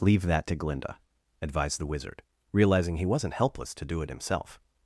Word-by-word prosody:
"Leave 100 0 +6
that 80 -3 +2
to 85 - -1
Glinda," 75 -4 -5 0.4
advised - - -1
the 75 - -4
Wizard, 75 -2 -7 0.3
realizing 95 -5 +5
he 90 - -1
wasn't 90 - 0
helpless - - 0
to - - -9
do 80 -1 -3
it 75 - -5
himself. 65 - -4
85 Hz, 185 wpm, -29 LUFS, 75-95 Hz, 0.4 s, Leave